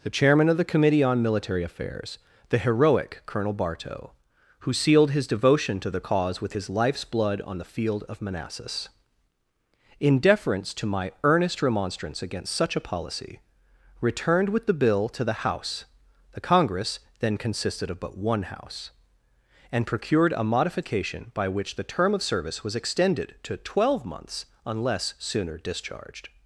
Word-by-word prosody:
The - - -4
chairman 145 +7 +6
of 165 - +4
the 180 - +2
Committee 150 -4 +5
on 125 -2 +3
Military 105 -5 0
Affairs, 85 - -9 0.3
the 120 - +3
heroic 125 +6 +3
Colonel 105 0 -3
Bartow, 90 -5 -6 0.5
who 130 - -2
sealed 150 +2 +6
his 140 -3 0
devotion 130 -3 +3
to - - -5
the 95 - -4
cause 90 -2 -1
with 100 0 -6
his 105 -2 -6
life's 115 +8 +1
blood 105 -4 -1
on 95 -2 -9
the 85 - -12
field 110 -2 -2
of 110 -1 -13
Manassas, 90 -8 -7 1.1
in 140 -2 +5
deference 190 - +3
to - - -5
my 95 -3 -3
earnest 170 +3 +4
remonstrance 100 -9 -2
against - - -6
such - - +1
a - - -1
policy, - - -7 0.6
returned 165 - +2
with 225 +2 -1
the 205 - +5
bill 110 - +2
to 125 - -4
the 110 -2 -2
House - - -3 0.5
(the - - -12
Congress - - +2 0.2
then 110 -3 0
consisted 105 -3 -3
of 90 -1 -7
but 100 - -9
one 105 +1 -1
House), 85 - -11 0.8
and 120 -1 0
procured 155 +8 +3
a 115 - -2
modification 120 +2 -1
by 100 -5 -1
which 100 +1 -4
the - - -7
term 185 +3 +2
of 200 - 0
service 200 - -2
was 105 -1 -5
extended 180 +9 0
to - - -7
twelve - - +1
months - - -9 0.2
unless 110 -3 -2
sooner - - -4
discharged. - - -9
115 Hz, 160 wpm, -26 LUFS, 100-150 Hz, 1.1 s, chairman